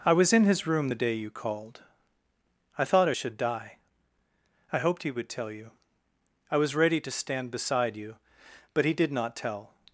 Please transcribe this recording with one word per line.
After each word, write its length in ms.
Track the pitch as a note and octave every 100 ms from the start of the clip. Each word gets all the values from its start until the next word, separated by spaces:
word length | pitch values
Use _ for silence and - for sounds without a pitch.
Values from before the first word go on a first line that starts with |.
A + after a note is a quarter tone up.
I 100 | F3
was 200 | E3 F3+
in 120 | A3+
his 200 | G3+ F3+
room 240 | D#3+ D#3 C#3
the 80 |
day 200 | A2+ A#2+
you 140 | A2+ G#2+
called. 520 | - A2+ G#2+ A2 - - _ _ _ _ _ _ _ _ -
I 80 |
thought 260 | C#3 F#3+ F3
I 60 |
should 240 | C3 B2 A2
die. 400 | A#2+ A#2 A2 - _ _ _ _ _ _ _ _ _
I 60 | C#3
hoped 240 | D#3 F3
he 80 | D3+
would 180 | A#2+ A2+
tell 240 | - A2
you. 180 | G#2+ A#2 _ _ _ _ _ _ _ _
I 60 | D3
was 180 | D3
ready 240 | C#3+ E3 D#3+
to 120 | C3+
stand 420 | - - C3 B2+
beside 420 | A#2+ - B2+ A#2+
you; 220 | G#2+ G#2 A2+ _ _ - - _
but 120 | D#3
he 80 | C#3+
did 200 | D#3+ D#3+
not 240 | C3+ A#2 -
tell!" 380 | A#2+ G#2 A2 _ -